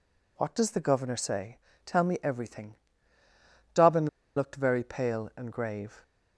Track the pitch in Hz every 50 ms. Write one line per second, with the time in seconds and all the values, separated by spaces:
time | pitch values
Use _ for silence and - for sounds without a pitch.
0 | _ _ _ _ _ _ _ - 165 151 _ - 226 214 - 185 156 - 139 127
1 | 131 123 123 - - - 113 98 95 113 117 _ _ _ _ _ _ - - 180
2 | 175 180 180 - - 147 127 120 117 107 - - 107 107 110 _ _ _ _ _
3 | _ _ _ _ _ _ _ _ _ _ _ _ _ _ _ 180 165 170 156 165
4 | 156 151 _ _ _ _ _ 143 135 - - 139 135 131 123 123 120 - - -
5 | 131 120 113 110 110 - _ - 127 117 110 - 117 110 104 104 101 107 - -
6 | _ _ _ _ _ _ _